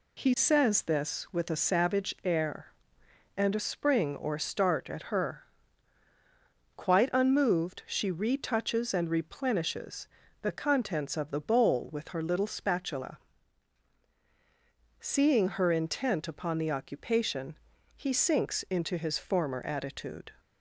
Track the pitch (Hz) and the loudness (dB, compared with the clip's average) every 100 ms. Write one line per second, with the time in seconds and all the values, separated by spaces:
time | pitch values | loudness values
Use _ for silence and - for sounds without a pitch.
0 | _ - 269 247 - 302 254 202 - 151 | _ -2 2 2 4 4 6 2 2 0
1 | 151 - - 170 165 160 - 175 175 202 | 0 -6 -4 -4 -2 -2 0 2 2 0
2 | 196 - 190 165 156 151 - _ _ _ | -2 -4 0 0 0 -6 -14 _ _ _
3 | - _ _ - 202 208 - - 294 262 | -20 _ _ 0 0 0 -4 -2 2 2
4 | 147 143 151 151 - - 190 151 - 151 | 0 -2 -4 -4 -4 0 2 0 -4 -10
5 | - 202 147 143 _ _ _ _ _ _ | -4 -2 -2 -6 _ _ _ _ _ _
6 | _ _ _ _ _ _ _ - - 185 | _ _ _ _ _ _ _ -8 4 4
7 | 254 254 262 269 269 170 175 - - - | 6 4 4 4 4 2 0 -8 -10 -4
8 | 196 165 220 277 - 220 - 226 240 180 | -4 -2 -2 -2 0 -2 0 -4 -2 -2
9 | 170 165 - - 262 202 160 - - - | 0 0 -2 -4 -2 0 -2 -6 -10 -12
10 | - _ _ _ 208 - 294 277 220 160 | -16 _ _ _ -6 -2 0 0 2 -2
11 | 139 165 147 147 - 233 214 123 147 147 | -2 -4 -4 -4 2 4 4 2 -2 -8
12 | - 170 160 175 208 - - 180 180 139 | -6 -6 -2 0 -2 -2 -2 -2 -4 -6
13 | - 151 _ _ _ _ _ _ _ _ | -8 -12 _ _ _ _ _ _ _ _
14 | _ _ _ _ _ _ _ _ _ _ | _ _ _ _ _ _ _ _ _ _
15 | - - 285 254 190 180 180 165 160 - | -4 2 4 6 2 2 2 2 0 -2
16 | 262 170 160 147 175 160 160 139 - 143 | 0 0 -4 -6 -2 -2 0 -2 -4 -12
17 | - 233 220 139 135 151 _ _ _ _ | 0 0 0 -4 -8 -12 _ _ _ _
18 | 277 247 - 294 135 - - 180 165 175 | -2 0 2 2 2 -4 -2 -2 -2 -2
19 | 160 151 - 185 151 127 - 147 135 - | -2 -4 0 0 0 -4 -4 -4 -6 -8
20 | 139 - - - _ _ | -8 -10 -14 -20 _ _